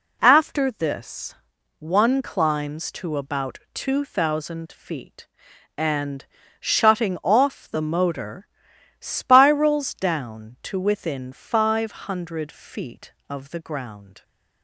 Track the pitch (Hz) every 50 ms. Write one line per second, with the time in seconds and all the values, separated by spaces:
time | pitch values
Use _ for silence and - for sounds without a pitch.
0 | _ _ _ _ 190 240 269 311 311 - _ 294 269 262 220 _ 165 151 123 104
1 | 120 - - - - - - _ _ _ _ _ _ _ _ _ 156 160 175 202
2 | 220 240 262 269 254 - - 196 160 156 151 147 147 147 147 160 - - - -
3 | - 165 151 143 135 - 156 139 139 131 - - _ _ _ - - 269 269 285
4 | 285 - _ 196 165 156 156 156 151 - 165 165 165 - - _ _ - 170 135
5 | 123 120 _ - - _ _ _ _ - - - _ _ _ - 160 156 151 143
6 | 143 143 139 135 - _ _ _ _ _ _ _ - - - - - 214 220 -
7 | 240 196 185 - - 170 202 247 269 285 - - - _ - 156 156 151 160 175
8 | 185 175 160 147 110 104 113 185 - _ _ _ _ _ _ _ _ _ _ _
9 | - - - - - - 254 262 269 294 302 285 302 302 294 294 269 - - _
10 | - 180 165 147 127 117 110 110 107 110 120 _ - - - 185 185 202 208 -
11 | - 170 143 131 127 127 127 - - - - 220 214 220 220 220 226 214 - -
12 | - - 190 180 175 165 170 160 151 151 - - - - - 226 165 120 - _
13 | - - _ _ _ _ 143 139 139 - - 170 - - 156 139 127 113 104 101
14 | 101 98 95 - _ _ _ _ _ _ _ _